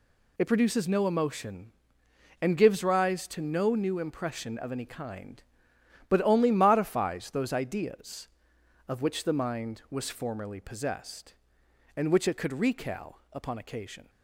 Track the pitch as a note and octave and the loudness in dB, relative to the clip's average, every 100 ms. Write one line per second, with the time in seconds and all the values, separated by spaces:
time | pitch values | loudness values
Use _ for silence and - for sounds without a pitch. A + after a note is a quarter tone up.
0 | _ _ _ - F3+ A3+ A#3 A#3+ E3+ G3+ | _ _ _ -4 2 4 4 2 0 2
1 | F#3+ E3+ D3+ - A2 F#2 A2 _ _ _ | 2 0 -2 -4 -10 -12 -14 _ _ _
2 | _ _ - - F3 E3+ G#3+ G3 F#3 F#3 | _ _ -20 -2 0 8 8 8 2 4
3 | F#3 F#3 - - D3+ E3 G#3 A#3 G3 F3+ | 2 0 -6 -6 -2 0 2 2 0 -2
4 | D#3+ - E3 - A#2 A#2 B2+ B2+ A#2 - | -4 -6 -6 -6 -8 -6 -6 -8 -8 -10
5 | C3+ - G2 - _ _ _ _ _ - | -10 -10 -14 -18 _ _ _ _ _ -20
6 | - F#3 G#3+ A3 A#3+ G3+ G3 A3 G3 B2 | 0 2 6 6 6 6 6 6 2 0
7 | F#2+ F2+ - C#3 C3 C3 C3 G3+ D#3+ - | 0 -2 -6 -4 -2 -2 -4 -4 -6 -8
8 | - - - _ _ _ _ _ - B2+ | -14 -16 -16 _ _ _ _ _ -8 -2
9 | D3 - E3+ D3+ B2 A#2 A2+ A2 - C3+ | -2 0 -2 0 0 -2 -6 -10 -8 -8
10 | - - A#2+ A2 G#2 G2 - G#2+ C3+ G2+ | -8 -6 -6 -4 -8 -10 -12 -6 -4 -4
11 | - - - _ _ _ _ _ _ - | -10 -16 -18 _ _ _ _ _ _ -4
12 | D#3 F3+ - D#3+ D3+ C3 B3 - - F2+ | 2 4 2 -2 -4 0 0 0 -6 -8
13 | D#2 - _ C#3+ - A#2 - A#2+ G2 - | -10 -20 _ -10 -8 -8 -8 -10 -10 -14
14 | G2 _ | -20 _